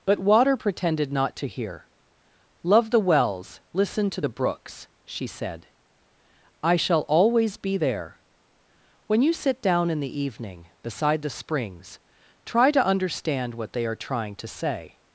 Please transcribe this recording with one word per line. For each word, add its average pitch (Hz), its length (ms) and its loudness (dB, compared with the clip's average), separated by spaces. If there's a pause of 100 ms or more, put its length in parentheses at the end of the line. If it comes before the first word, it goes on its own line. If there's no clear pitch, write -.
But 196 140 2
Water 233 380 4
pretended 160 560 -2
not 135 240 0
to 135 120 -6
hear: 101 420 -8 (720)
"Love 220 260 4
the 220 140 4
wells, 120 560 0 (140)
listen 196 380 0
to 170 100 -6
the 143 100 -2
brooks," - 560 -4 (180)
she - 220 -8
said. 87 400 -8 (960)
"I 175 140 4
shall 165 320 2
always 220 500 4
be 190 200 -2
there. 110 440 -2 (880)
When 220 140 2
you 311 100 4
sit 269 300 -2
down 175 280 2
in 156 120 -2
the 139 180 -4
evening, 104 480 -8 (140)
beside 151 400 -2
the 147 80 -6
springs, 104 680 -8 (460)
try 254 280 4
to 277 140 2
understand 160 680 -2
what 113 180 -6
they 117 140 -2
are 113 100 -2
trying 107 400 -6
to - 120 -12
say..." 110 500 -6 (160)